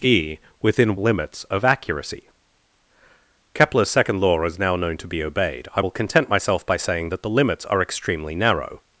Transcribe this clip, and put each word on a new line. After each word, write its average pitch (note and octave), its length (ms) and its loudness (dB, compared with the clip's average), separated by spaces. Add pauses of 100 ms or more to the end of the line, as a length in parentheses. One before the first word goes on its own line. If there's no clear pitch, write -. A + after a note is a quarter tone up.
e. E2 360 2 (220)
within A2 360 2
limits G2 460 0
of G2 200 -4
accuracy F2+ 600 -2 (1300)
Kepler's C3 360 2
second A2+ 300 2
law E2+ 240 4
is E2 140 -4
now F#2 180 0
known E2+ 220 -2
to - 80 -12
be E2+ 160 -6
obeyed. D2+ 540 -4
I G2+ 40 2
will F#2+ 140 0
content - 380 0
myself G2 360 0
by F#2 120 0
saying E2+ 320 -4
that F2+ 120 -6
the G#2+ 80 -6
limits A2+ 360 2
are G2 160 0
extremely D#2 520 -4
narrow. F2+ 480 0 (180)